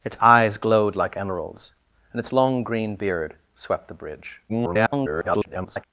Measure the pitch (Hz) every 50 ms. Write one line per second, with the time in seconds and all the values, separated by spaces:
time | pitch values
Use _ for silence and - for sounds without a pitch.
0 | _ 120 - - 113 117 120 117 113 107 104 - - 110 110 110 107 104 101 98
1 | 90 92 - 98 98 98 95 87 80 87 90 - - - _ _ _ _ _ _
2 | _ _ - 120 113 - 127 131 131 131 131 123 113 113 117 113 110 107 104 92
3 | 104 98 90 85 78 76 - _ _ _ _ - - - 92 - - - 85 80
4 | 80 78 76 69 - - - - _ _ 110 113 120 87 87 104 113 - - 143
5 | 135 - 76 80 - - - - - - - 90 92 90 - - - _